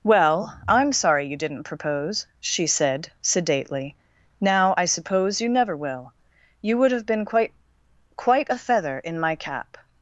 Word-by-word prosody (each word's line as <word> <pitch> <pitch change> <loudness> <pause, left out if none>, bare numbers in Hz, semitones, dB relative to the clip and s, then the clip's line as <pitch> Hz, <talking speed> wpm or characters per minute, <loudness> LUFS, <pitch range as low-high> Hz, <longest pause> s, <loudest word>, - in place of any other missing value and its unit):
"Well, 200 -4 +4
I'm 275 +4 +4
sorry 145 - +3
you 145 +1 -7
didn't 150 -1 -6
propose," 150 +4 -4
she 175 - -1
said, 150 0 +1
sedately. 140 -5 -1 0.4
"Now 190 -1 +4
I 180 - +3
suppose 190 +4 +1
you 235 - -1
never 245 -6 +2
will. 135 -4 -8 0.5
You 220 +2 0
would 260 0 +4
have 235 -3 -3
been 220 -2 0
quite 225 +2 +1 0.6
quite 265 +3 +2
a 250 - -2
feather 165 - -1
in 165 0 -7
my 160 0 +1
cap." 155 - -9
180 Hz, 155 wpm, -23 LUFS, 150-225 Hz, 0.6 s, Well